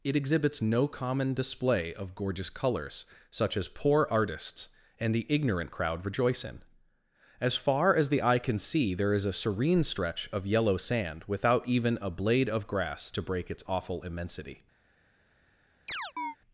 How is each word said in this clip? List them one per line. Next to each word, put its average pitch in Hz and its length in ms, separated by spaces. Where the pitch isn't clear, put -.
It 135 120
exhibits 147 460
no 113 260
common 131 480
display 117 580
of 92 220
gorgeous 95 340
colors, 87 560
such - 260
as 95 120
poor 147 420
artists - 600
and 113 140
the 117 160
ignorant 120 420
crowd 85 340
rejoice 123 380
in. 62 200
As 123 160
far 147 400
as 147 140
the 139 120
eye 123 180
can 107 200
see, 120 340
there 101 200
is 101 120
a 98 80
serene 135 500
stretch - 480
of 98 140
yellow 104 320
sand, 87 480
without 120 420
even 120 320
a 98 120
blade 107 380
of 107 180
grass 85 440
to - 100
break 90 280
its - 180
awful 90 360
immensity." 85 580